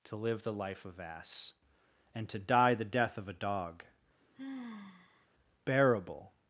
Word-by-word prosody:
to - - -10
live 115 0 -2
the 115 - -3
life 95 -2 -7
of 95 -1 -15
ass, 80 -2 -9 0.6
and 110 -2 -7
to 110 - -6
die 125 +5 +6
the 115 -1 -2
death 115 +1 +1
of 100 -2 -11
a - - -8
dog! 90 -3 -5 1.8
Bearable! 125 -9 +3
105 Hz, 140 wpm, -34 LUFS, 95-115 Hz, 1.8 s, die